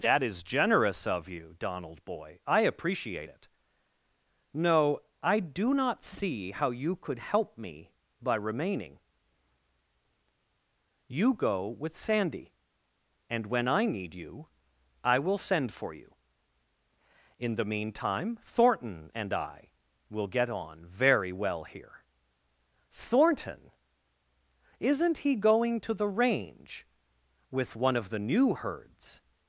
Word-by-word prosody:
"That 140 - +5
is 105 -8 -3
generous 85 - +3
of 90 +1 -2
you, 85 -2 -12
Donald 85 -4 -7
boy. - - -12
I - - +6
appreciate - - -1
it. - - -23 1.0
No, 155 -2 +4 0.2
I 215 - +3
do 195 - -1
not 260 -4 +1
see 110 - -5
how 125 - 0
you 145 +9 -2
could 180 - -7
help 210 - -1
me 85 -8 -13 0.3
by - - +1
remaining. 115 - -4 2.1
You 210 - +3
go 100 - -1
with 155 +9 -7
Sandy 210 -8 -1 0.8
and 115 -2 -3
when 120 +2 0
I 200 - +4
need 95 - -4
you 90 - -13 0.6
I 125 +1 +5
will 190 +8 +1
send 155 - 0
for 80 - -8
you. - - -19 1.2
In 120 -2 -3
the 115 - -1
meantime 110 - -3
Thornton 120 - +2
and 105 -4 -4
I - - -5 0.4
will 105 -1 -3
get 120 +5 0
on 80 -4 -8
very 95 0 +4
well 90 -4 -3
here." - - -17 0.9
"Thornton! 300 +6 +2 1.1
Isn't 325 +3 +2
he 285 -1 +2
going 225 +2 +4
to 225 - -3
the 210 -1 0
range 205 - -1 0.6
with 130 -2 -3
one 130 +2 +2
of 110 -6 -4
the 110 - -3
new 205 - +3
herds?" - - -8
130 Hz, 125 wpm, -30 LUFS, -, 2.1 s, I